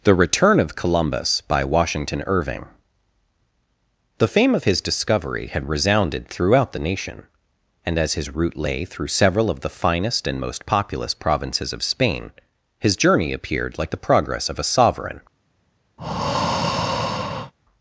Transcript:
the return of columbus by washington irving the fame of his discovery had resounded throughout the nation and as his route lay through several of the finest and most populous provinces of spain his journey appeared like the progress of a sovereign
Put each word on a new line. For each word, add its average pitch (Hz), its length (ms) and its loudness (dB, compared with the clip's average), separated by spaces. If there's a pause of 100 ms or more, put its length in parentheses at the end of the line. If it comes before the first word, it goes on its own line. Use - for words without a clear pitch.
the 101 120 6
return 156 440 4
of 87 160 0
columbus 82 720 0
by 69 160 2
washington 73 640 0
irving 69 400 -2 (1500)
the 113 100 2
fame 240 280 4
of - 100 -2
his 92 160 2
discovery 69 680 -2
had 69 200 -6
resounded 78 640 0
throughout 110 420 2
the - 80 -6
nation 73 440 -6 (600)
and 82 140 0
as 78 160 0
his 69 200 -4
route 82 220 0
lay 73 300 -4
through - 220 -8
several 101 420 2
of 69 100 -4
the - 80 -6
finest 90 580 -2
and 67 140 -2
most 64 260 -8
populous 76 480 -2
provinces 69 600 -2
of 60 100 -8
spain 65 480 -2 (460)
his 104 180 2
journey 110 380 4
appeared 64 440 -4
like 80 140 -4
the - 140 -6
progress 71 460 2
of - 100 -6
a 78 40 -4
sovereign - 560 2 (2500)